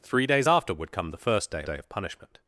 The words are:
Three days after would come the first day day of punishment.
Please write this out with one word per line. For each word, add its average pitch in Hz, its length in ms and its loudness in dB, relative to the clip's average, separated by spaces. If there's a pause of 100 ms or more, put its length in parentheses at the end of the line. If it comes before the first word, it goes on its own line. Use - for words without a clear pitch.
Three 131 260 0
days 139 220 4
after 160 260 4
would 80 180 -6
come 82 200 -4
the 76 60 -12
first 110 340 0
day 78 140 -6
day 73 120 -4
of - 120 -16
punishment. - 580 -10